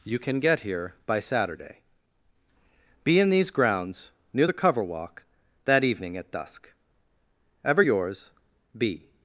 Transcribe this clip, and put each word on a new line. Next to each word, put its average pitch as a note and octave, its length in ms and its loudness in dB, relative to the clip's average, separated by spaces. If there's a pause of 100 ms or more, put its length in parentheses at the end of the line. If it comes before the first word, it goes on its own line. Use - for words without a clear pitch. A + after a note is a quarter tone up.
You A2+ 140 -4
can C3+ 220 -2
get D#3 220 2
here F2+ 340 -6 (100)
by A2 140 0
Saturday. F#2+ 640 -4 (1200)
Be E3 160 4
in G3 100 4
these F#3+ 220 2
grounds, F#2+ 600 0 (220)
near C#3 140 4
the E3 80 -2
cover C3 300 0
walk, E2+ 400 -10 (420)
that C3+ 180 4
evening F#2+ 320 -2
at F2+ 160 -12
dusk. - 420 -12 (880)
Ever D3 180 2
yours, G2+ 520 0 (460)
"B." G#2+ 300 -2 (160)